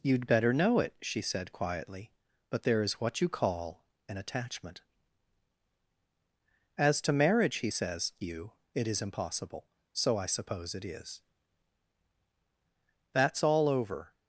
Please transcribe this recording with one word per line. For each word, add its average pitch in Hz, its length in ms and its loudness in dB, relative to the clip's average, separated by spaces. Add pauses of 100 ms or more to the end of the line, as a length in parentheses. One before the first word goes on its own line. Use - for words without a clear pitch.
"You'd 127 260 2
better 120 260 6
know 196 260 4
it," - 220 -2
she - 200 -4
said 92 300 -6
quietly, 92 600 -6 (380)
"but 120 140 -4
there 113 180 4
is 101 200 -2
what 110 200 -2
you 175 80 2
call 85 560 -2 (220)
an 101 100 -8
attachment. 98 640 -8 (2000)
As 147 240 4
to - 100 0
marriage 160 460 4
he - 120 -2
says 87 520 -4
you 85 320 -8 (220)
it 117 120 0
is 107 140 -2
impossible 92 680 -6 (280)
so 120 220 2
I 95 100 -4
suppose 90 480 -6
it 98 100 -8
is. - 380 -12 (1900)
That's 135 300 2
all 156 260 4
over." 104 460 -2 (140)